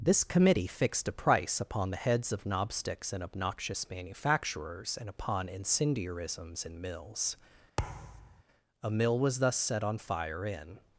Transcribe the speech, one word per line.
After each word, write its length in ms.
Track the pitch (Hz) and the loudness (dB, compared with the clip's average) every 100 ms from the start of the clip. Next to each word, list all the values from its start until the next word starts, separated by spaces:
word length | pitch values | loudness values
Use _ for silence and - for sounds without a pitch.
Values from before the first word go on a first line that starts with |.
This 200 | 160 160 | 6 4
committee 420 | - 175 185 139 | 6 8 8 6
fixed 420 | 92 - 127 - - | 0 0 0 0 -4
a 40 | |
price 500 | - - 113 90 - | 0 4 4 4 -4
upon 300 | - 110 95 | -2 0 0
the 60 | 92 | 0
heads 340 | 127 120 120 | 2 2 2
of 140 | 104 | -4
knobsticks 680 | 101 95 107 - - 90 - | 0 0 0 -4 -4 -6 -6
and 80 | 98 | -6
obnoxious 680 | 87 95 92 - - 98 - | -6 -2 -4 -2 -6 -6 -6
manufacturers 1080 | 90 87 - 143 151 - - 78 85 113 - | -8 -10 -4 2 2 0 -6 -8 -8 -8 -8
and 100 | 107 | -8
upon 400 | - - 98 92 | -6 -2 -2 -2
incendiarisms 1200 | 95 98 - 147 131 90 85 82 - 85 85 | -6 -2 2 2 2 -2 -4 -6 -6 -8 -8
in 160 | 82 85 | -10 -8
mills. 560 | 90 82 78 - - - - - - - - - - - - - _ _ _ _ | -8 -8 -10 -4 -4 -4 -16 -20 -6 -4 -4 -8 -14 -18 -20 -20 _ _ _ _
A 80 | 110 | -2
mill 300 | 107 117 120 | 4 4 4
was 200 | 135 127 | 2 4
thus 180 | 131 - | 2 2
set 260 | - 107 | 0 0
on 140 | 104 110 | 0 -2
fire 480 | - 87 80 80 104 | -2 -2 -2 -2 -4
in 340 | 87 78 95 _ | -4 -8 -16 _